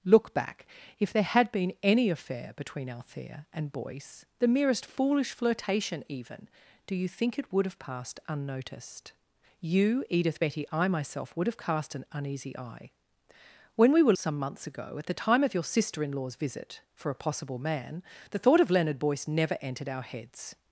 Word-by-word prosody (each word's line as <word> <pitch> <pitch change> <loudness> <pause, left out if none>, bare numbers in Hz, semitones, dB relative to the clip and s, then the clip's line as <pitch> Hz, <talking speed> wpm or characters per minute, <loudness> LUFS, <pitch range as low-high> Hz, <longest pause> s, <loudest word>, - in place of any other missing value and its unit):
Look 220 +3 +7
back. - - -4 0.3
If 205 -3 0
there 215 - +5
had 235 +4 +5
been 190 -4 -1
any 215 +3 +6
affair 130 -7 -6
between 140 -2 -8
Althea 125 +4 -12
and 150 -3 -5
Boyce, 140 0 -10
the 245 - +4
merest 260 -1 +3
foolish 275 -1 +1
flirtation, 210 - -1
even, 130 -5 -11 0.4
do 195 - -3
you 185 0 -1
think 235 +8 -2
it 280 - -6
would 195 0 +3
have 190 - -6
passed 125 -3 -9
unnoticed? 135 -4 -8 0.5
You, 200 +9 +3
Edith, 170 -2 +1
Betty 150 -2 -1
I 170 +4 +2
myself 160 -4 -3
would 175 +7 +1
have 230 - -3
cast 155 -3 -3
an 130 - -10
uneasy 140 -2 -7
eye. 125 -3 -13 0.8
When 230 +4 +8
we 330 +2 +8
were 230 -8 +7
some 155 -4 -3
months 135 +2 -6
ago, 150 - -10
at 150 - -10
the 180 - -2
time 240 +5 +4
of 280 - +2
your 180 -3 0
sister 210 -6 0
in 145 - -4
law's 130 -3 -5
visit, 145 -4 -7
for - - -6
a 140 - -3
possible 145 -3 -5
man, 155 +3 -4 0.3
the 205 - -3
thought 285 - +8
of 345 - +3
Leonard 160 -7 +3
Boyce 145 +1 -1
never 160 +1 +1
entered 135 +1 -7
our 130 -1 -5
heads. 115 -1 -11
160 Hz, 185 wpm, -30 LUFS, 140-210 Hz, 0.8 s, When